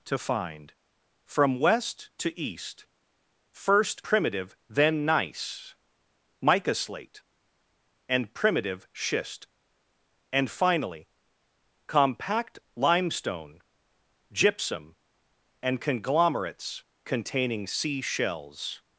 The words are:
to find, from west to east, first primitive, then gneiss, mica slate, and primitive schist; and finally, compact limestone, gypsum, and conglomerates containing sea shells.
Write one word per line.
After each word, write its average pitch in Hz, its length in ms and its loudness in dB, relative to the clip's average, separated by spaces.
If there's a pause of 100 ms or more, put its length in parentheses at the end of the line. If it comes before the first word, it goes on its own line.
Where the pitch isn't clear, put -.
to 135 120 -2
find, 82 560 -4 (520)
from 135 340 2
west 185 580 0
to - 220 -4
east, 110 460 -8 (640)
first - 560 2
primitive, 101 540 0 (120)
then 147 380 4
gneiss, - 720 -2 (640)
mica 156 340 2
slate, - 460 -10 (840)
and 127 260 0
primitive 104 600 0
schist; - 540 -4 (840)
and 135 180 2
finally, 131 580 0 (800)
compact 156 720 2 (160)
limestone, 120 880 0 (680)
gypsum, 98 640 0 (680)
and 127 200 0
conglomerates 127 1000 0 (200)
containing 120 640 -2
sea 143 320 -4
shells. 82 840 -6 (180)